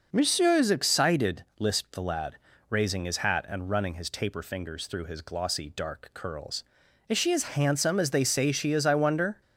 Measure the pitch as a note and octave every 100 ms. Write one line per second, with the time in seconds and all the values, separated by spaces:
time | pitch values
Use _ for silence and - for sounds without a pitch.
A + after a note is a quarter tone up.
0 | _ G#3 D4 - F4 E4+ A#3 D#3 - -
1 | D3 E3 G#2 F2 - _ G#2+ - - -
2 | F2+ D#2+ D2+ - _ _ _ G#2+ G#2 F#2
3 | F2 F2 G#2 F2 - F#2 F2+ G#2 G2 E2
4 | E2+ - G#2 E2+ - F#2 E2+ D#2+ - F#2+
5 | D#2+ D#2+ - E2+ F2 - D2 - D#2 -
6 | - - F#2 D2+ - - _ _ _ _
7 | _ A3 E4+ F4 - C#3+ C#3+ C#3+ - G3
8 | D3+ C#3 B2+ - C#3+ C#3 D3+ D3+ D3+ D3+
9 | D3+ D#3 F#3 G#3 _